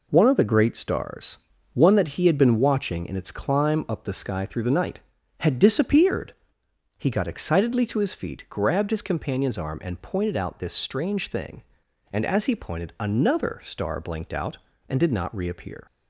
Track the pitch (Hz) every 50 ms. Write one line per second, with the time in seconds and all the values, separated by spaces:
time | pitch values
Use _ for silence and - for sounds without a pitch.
0 | _ _ - 160 208 247 277 - 120 104 107 110 110 117 - - - - 85 67
1 | 50 50 - - - - - _ _ _ _ _ _ _ _ 117 143 185 208 214
2 | 175 151 - - 180 175 156 139 139 123 117 107 123 143 139 131 - - 170 85
3 | 85 - 95 95 90 - - - - - 139 143 147 151 151 120 - - 110 -
4 | _ - 95 - - - 98 95 98 - - 123 110 123 139 170 - 90 - -
5 | _ _ _ _ _ _ _ _ - 160 131 120 180 220 - - 262 - - 302
6 | 349 381 - - - - - _ _ _ _ _ _ _ _ _ _ _ _ _
7 | - 139 113 107 87 87 82 - - - 156 185 214 240 247 247 247 - - 214
8 | 208 190 - - - 82 69 - - _ - - 101 107 156 196 214 202 226 208
9 | - - 185 156 - 151 131 127 139 131 110 - 82 76 78 76 - 87 87 -
10 | - - - 190 214 220 - 104 92 85 - - 92 85 - - - - - 131
11 | 156 190 208 196 - - - 101 73 - - - - _ _ _ _ _ _ _
12 | _ _ - 107 107 - 185 214 - - 233 - - - 85 85 85 - - -
13 | 107 104 104 113 151 240 311 330 - - - - - - - - 92 82 78 80
14 | 80 - 80 80 82 _ 73 73 82 87 - - _ _ _ _ _ _ - 131
15 | 165 165 123 92 87 - - 101 87 87 87 - - - - - - _ _ _
16 | _